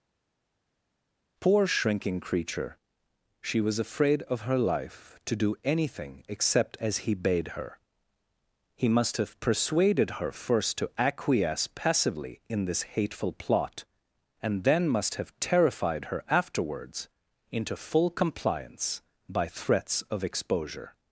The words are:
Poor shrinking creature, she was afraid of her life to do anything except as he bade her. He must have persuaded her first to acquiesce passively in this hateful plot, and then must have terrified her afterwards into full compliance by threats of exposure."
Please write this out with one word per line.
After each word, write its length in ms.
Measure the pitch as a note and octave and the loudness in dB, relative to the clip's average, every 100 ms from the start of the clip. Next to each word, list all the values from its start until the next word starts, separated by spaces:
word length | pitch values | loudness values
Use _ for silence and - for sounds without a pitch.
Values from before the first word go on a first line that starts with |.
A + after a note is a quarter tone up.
| _ _ _ _ _ _ _ _ _ _ _ _ _ _ | _ _ _ _ _ _ _ _ _ _ _ _ _ _
Poor 280 | F3+ G#3 G3 | 4 4 4
shrinking 520 | - A2 G#2 G#2 F#2 | 2 0 0 -2 -4
creature, 580 | - F2+ E2 - C2 - _ _ _ _ _ _ | 0 -2 -2 -6 -6 -10 _ _ _ _ _ _
she 200 | - A2+ | -2 0
was 160 | G#2+ G#2 | 0 0
afraid 460 | A2 - C#3+ D3 | -4 0 2 2
of 180 | - A#2+ | -2 -4
her 160 | A2 C3 | 0 0
life 640 | G#2 D#2 C2 - - - - | 2 0 -4 -14 -20 -14 -6
to 100 | G#2+ | 0
do 200 | G#2 - | 0 0
anything 600 | C3 D#3+ D#3 - D2 C2+ - | -2 0 -2 -4 -12 -12 -12
except 480 | G#2 - B2 A2+ - | -4 2 2 2 -2
as 260 | A2 G2+ - | -4 -2 -2
he 80 | |
bade 360 | F#2+ F#2 F2 - | 0 2 2 0
her. 280 | - C2 - _ _ _ _ _ _ _ _ _ _ | -8 -10 -12 _ _ _ _ _ _ _ _ _ _
He 120 | A#2+ | 2
must 300 | A#2 A2+ - | 4 2 -2
have 220 | G2+ - | -4 -2
persuaded 680 | - A2 - D#3 G3 F3 G2+ G2 | 0 0 2 2 4 4 0 0
her 120 | D2 | -6
first 480 | - - A#2 - - | -6 0 0 2 -4
to 100 | G2 - | -4 0
acquiesce 680 | B2+ - - B2 E2+ D#2 - | 0 0 2 2 2 0 -6
passively 760 | - D#3+ D#3+ - D#2+ C2 A#1+ _ | -2 0 2 0 -2 -8 -12 _
in 160 | G#2+ F#2 | -2 0
this 160 | E2+ - - | -2 -2 -2
hateful 380 | G#2 - F#2+ | -2 -2 -6
plot, 520 | - - G#2+ D2+ - - _ _ _ _ _ | -4 0 2 0 -10 -20 _ _ _ _ _
and 220 | G#2+ G2+ | -2 2
then 260 | G2 D#3+ F3 | 4 4 2
must 260 | A2+ - - | 0 -2 -6
have 180 | - _ | -8 _
terrified 640 | - F3+ D#3 - F2+ D#2 - | 2 4 4 2 -2 -2 -4
her 180 | F#2 - | -8 0
afterwards 800 | D#3+ - - D#2 C#2 C2 - - _ _ _ _ | 0 0 -4 -4 -6 -10 -12 -14 _ _ _ _
into 240 | A#2+ A2 A2+ | -6 -4 -6
full 340 | - D#3 E3+ | 0 2 2
compliance 920 | - E3+ - G#2+ D#2 B1 - - - _ _ - | 2 0 2 -2 -2 -8 -8 -8 -8 _ _ -4
by 180 | G2 E2+ | -2 -2
threats 540 | - - G#2 - - - | -4 2 2 2 -8 -4
of 140 | G#2 | -4
exposure." 720 | F2+ - - F#2 D2+ C#2 A1+ _ _ | -4 -6 -2 -2 -2 -10 -14 _ _